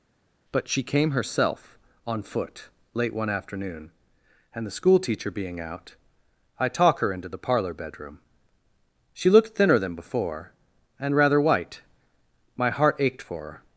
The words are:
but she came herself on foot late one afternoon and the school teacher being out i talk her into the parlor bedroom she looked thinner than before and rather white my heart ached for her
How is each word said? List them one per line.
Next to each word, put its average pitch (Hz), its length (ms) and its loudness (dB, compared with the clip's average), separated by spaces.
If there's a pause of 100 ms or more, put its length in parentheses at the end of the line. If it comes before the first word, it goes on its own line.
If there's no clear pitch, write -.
(500)
but 131 160 -2
she - 160 -2
came 147 280 0
herself - 640 -2 (280)
on 113 180 -4
foot - 460 -8 (240)
late 117 200 -2
one 110 160 -2
afternoon 95 640 -6 (640)
and 117 100 -4
the 104 60 -6
school 185 280 6
teacher 113 300 -2
being 90 300 -6
out 82 360 -12 (640)
i 127 120 0
talk 175 300 4
her 98 140 0
into 90 160 -8
the 85 80 -10
parlor 104 360 -2
bedroom 78 460 -12 (960)
she - 160 2
looked 220 260 6
thinner 180 220 4
than 92 180 -2
before 85 580 -6 (460)
and 143 160 -2
rather 143 240 4
white 139 420 0 (760)
my 123 140 0
heart 147 300 2
ached 135 220 -2
for 80 220 -10
her 78 200 -16 (120)